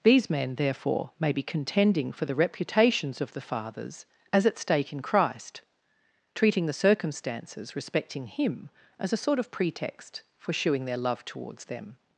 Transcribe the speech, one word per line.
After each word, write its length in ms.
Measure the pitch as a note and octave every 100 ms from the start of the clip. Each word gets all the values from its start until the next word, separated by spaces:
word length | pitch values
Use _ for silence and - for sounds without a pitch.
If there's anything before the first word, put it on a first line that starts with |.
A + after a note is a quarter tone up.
These 260 | A3 C4 -
men 260 | D3 C3
therefore 560 | C3 C#3+ - - - C3+ _
may 120 | D#3
be 120 | C#3
contending 680 | - D#3 C#3 G3+ G3+ F3 B2+
for 140 | -
the 100 | D3
reputations 840 | C3 F3+ - E3+ A3 A#3+ - C#3+ B2+
of 120 | C#3
the 80 | -
fathers 640 | - A#2+ A2 A2 A#2+ - - _ _
as 120 | G3+
at 120 | G3+ -
stake 340 | - D3+ C3+
in 100 | C#3+
Christ, 600 | - G#3 D3 - - - _ _ _ _ _ _ _
treating 300 | - G#3+ G3
the 80 | E3
circumstances 1000 | - G3 G#3 D#3+ - C3+ A#2 - - A2
respecting 520 | C#3+ - D#3+ - C#3+ B2
Him 420 | - C4+ B2+ - _ _ -
as 140 | F#3
a 40 | A3
sort 220 | - C4+
of 120 | -
pretext 720 | - F3 - B2 - - - _ _
for 140 | -
shewing 320 | D#3+ E3+ C#3
their 120 | C3 B2
love 280 | B2 A#2+
towards 400 | - C3 B2 A2+
them. 320 | - A#2+ G#2 B2 _